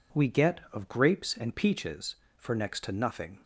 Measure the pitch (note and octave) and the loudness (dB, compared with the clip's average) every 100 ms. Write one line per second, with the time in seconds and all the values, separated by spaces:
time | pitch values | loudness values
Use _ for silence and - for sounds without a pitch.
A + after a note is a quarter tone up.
0 | _ D3+ C3+ C#3 D#3+ F3+ - G#2+ G2 A#2 | _ 0 2 4 4 2 -10 -12 -8 4
1 | C#3+ F#3+ - - A#2 - G#3 - - D2+ | 4 4 -4 -6 -6 0 0 0 -4 -8
2 | - - _ _ - A2+ G2+ - - G2+ | -10 -14 _ _ -4 -2 -2 -4 -6 -2
3 | A#2 - E2+ G2 | -2 -4 -12 -10